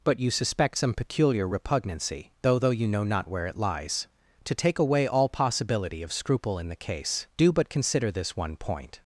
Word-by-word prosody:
But 145 -6 +3
you 125 -1 +1
suspect 145 +4 +2
some 130 -5 +2
peculiar 120 - +1
repugnancy, 100 - -3
though 125 -1 +5
though 125 -2 +2
you 115 - 0
know 105 -1 0
not 105 -5 -1
where 90 -1 -4
it 95 - -8
lies. 90 -9 -2 0.4
To - - -2
take 170 +1 +1
away 145 -3 +4
all 135 +1 +4
possibility 110 -10 -1
of 85 - -8
scruple 110 -8 -1
in 85 0 -7
the 85 - -9
case, - - -3
do 170 +3 +7
but 165 -2 +1
consider 135 -6 +1
this 95 -1 -4
one 80 -4 -5
point. - - -8
115 Hz, 195 wpm, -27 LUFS, 95-135 Hz, 0.4 s, do